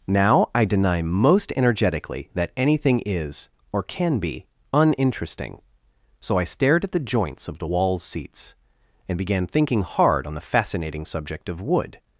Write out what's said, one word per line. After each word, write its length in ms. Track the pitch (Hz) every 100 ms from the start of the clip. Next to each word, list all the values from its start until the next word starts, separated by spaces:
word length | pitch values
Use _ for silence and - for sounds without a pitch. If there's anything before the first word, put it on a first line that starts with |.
| -
Now 400 | 98 101 131 -
I 120 | 120
deny 360 | 107 98 95 87
most 520 | 82 92 127 196 -
energetically 720 | - 123 110 98 78 - 65 -
that 180 | 90 87 -
anything 440 | 135 151 139 120
is, 440 | 104 92 76 73 - _ _
or 120 | 101
can 360 | - - 175 123
be, 260 | 85 64 - _ _
uninteresting. 880 | 143 156 143 131 - 85 - 60 50 _ _ _ _ _ _
So 180 | - 95
I 60 |
stared 400 | 90 - 135 165
at 80 | 180
the 80 | 180
joints 480 | 127 123 82 65 -
of 120 | 76
the 80 |
walls 400 | 80 87 95 92
seats, 520 | - 85 67 - - _ _ _ _ _ -
and 100 | 90
began 280 | 92 95 90
thinking 360 | 156 151 113
hard 440 | 92 - 160 73 76
on 80 |
the 60 | 76
fascinating 680 | - 120 104 92 80 78 78
subject 420 | 82 76 78 -
of 140 | 85
wood. 360 | 107 170 71 - _